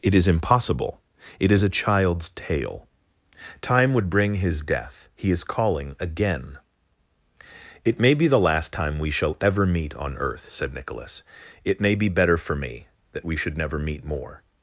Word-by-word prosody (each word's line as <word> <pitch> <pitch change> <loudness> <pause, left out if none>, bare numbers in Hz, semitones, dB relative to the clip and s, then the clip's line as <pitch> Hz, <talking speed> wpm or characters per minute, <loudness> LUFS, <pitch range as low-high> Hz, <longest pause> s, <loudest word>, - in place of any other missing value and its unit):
It 95 - +3
is 95 -1 +6
impossible; 95 +8 +2 0.4
it 95 +1 +3
is 100 0 +7
a 100 - +4
child's 95 -4 +2
tale. 95 - -6 0.7
Time 125 +1 +4
would 110 -7 +1
bring 105 +2 +2
his 90 -6 -1
death. 75 - -5
He 95 - -1
is 90 -1 +1
calling 70 -1 -2
again!' 90 -4 -3 1.3
'It 115 - +1
may 125 +5 +7
be 160 +3 +4
the 140 - +5
last 80 -3 +2
time 75 -4 -3
we 75 0 -3
shall 75 - 0
ever 100 0 +3
meet 85 -4 -2
on 70 -3 -7
earth,' - - -5
said - - -4
Nicholas, - - -7 0.4
'it - - -1
may 100 0 +4
be 105 0 +1
better 90 -2 +4
for 80 - -4
me 65 -3 -8 0.3
that - - -9
we 80 -1 -4
should 75 - -3
never 80 -1 -3
meet 75 0 -6
more. - - -9
90 Hz, 175 wpm, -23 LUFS, 80-100 Hz, 1.3 s, is